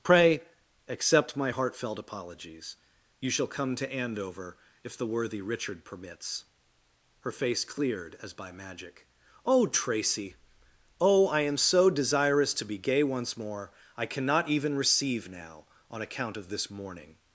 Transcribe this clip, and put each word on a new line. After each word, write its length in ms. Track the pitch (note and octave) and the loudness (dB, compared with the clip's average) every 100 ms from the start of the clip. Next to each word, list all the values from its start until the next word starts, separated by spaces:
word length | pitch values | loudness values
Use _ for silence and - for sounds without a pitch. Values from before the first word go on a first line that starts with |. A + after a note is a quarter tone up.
"Pray, 380 | - F3 E3+ D3+ - _ _ _ - | 8 8 8 4 -4 _ _ _ -12
accept 500 | B2 - D#3 - C#3 | -2 4 4 4 -4
my 140 | C3+ | -2
heartfelt 480 | A#2 B2+ - A#2+ G#2+ | 0 -4 -4 -8 -6
apologies! 800 | - G#2 F2 D#2+ E2 D#2+ - - _ _ _ _ | -8 -12 -12 -14 -16 -14 -16 -16 _ _ _ _
You 100 | C3 | -4
shall 180 | - B2 | 0 -2
come 280 | - C3+ B2 | -2 -4 -4
to 160 | C3+ | -4
Andover 640 | C3+ B2 G#2 F#2+ F2+ F2+ - _ _ | -4 -4 -4 -6 -8 -14 -14 _ _
if 120 | A#2 | -14
the 120 | - A#2 | -6 -4
worthy 340 | A#2 A2+ G#2 | -2 -2 -4
Richard 440 | F#2+ A#2 - F2 | -6 -6 -6 -10
permits." 600 | - F#2+ F2+ E2 - - - _ _ _ _ _ _ _ | -14 -14 -14 -12 -10 -10 -12 _ _ _ _ _ _ _
Her 100 | B2+ | -10
face 340 | - B2+ A#2 | -2 0 0
cleared 500 | - - C#3 G2+ E2 - | -4 -2 -2 -2 -8 -12
as 140 | G#2 | -14
by 160 | - F#2+ | -12 -14
magic. 560 | F2+ F#2+ F2 F2+ - _ _ _ - | -14 -14 -14 -16 -20 _ _ _ -8
"Oh, 220 | - C4 | 4 4
Tracy! 680 | F#3+ - - A2 G2+ - G2 - _ _ _ _ _ _ | 6 0 0 0 0 -2 -6 -12 _ _ _ _ _ _
Oh, 280 | F#3+ G3 F#3+ | 6 6 6
I 120 | D3+ | 4
am 160 | D3 C#3+ | 2 2
so 320 | - F3+ F#3+ | 4 6 6
desirous 640 | D3 B2+ C#3 C#3+ C#3+ C#3 | 4 2 2 4 4 2
to 100 | - | -2
be 120 | G#2+ G2+ | -4 -4
gay 260 | C3+ C3+ | 0 2
once 340 | C#3+ B2+ A#2+ - | 2 0 -4 -6
more! 340 | G#2+ G#2 G2 - - - | -8 -8 -12 -18 -20 -8
I 80 | |
cannot 440 | A#2 - C3 D#3 D#3 | -6 -2 2 2 2
even 280 | D3 D3 C#3 | 0 0 0
receive 540 | C3 - C#3 A#2+ F2+ | 2 2 0 -4 -6
now, 340 | F2+ E2 D#2 _ _ _ | -14 -14 -18 _ _ _
on 140 | A2+ | -10
account 340 | G#2+ - A#2+ | -8 -6 -6
of 140 | G#2 F2+ | -6 -8
this 200 | G2+ - | -8 -6
mourning! 460 | G2+ G2 F2 D2+ D#2 _ | -8 -10 -12 -16 -20 _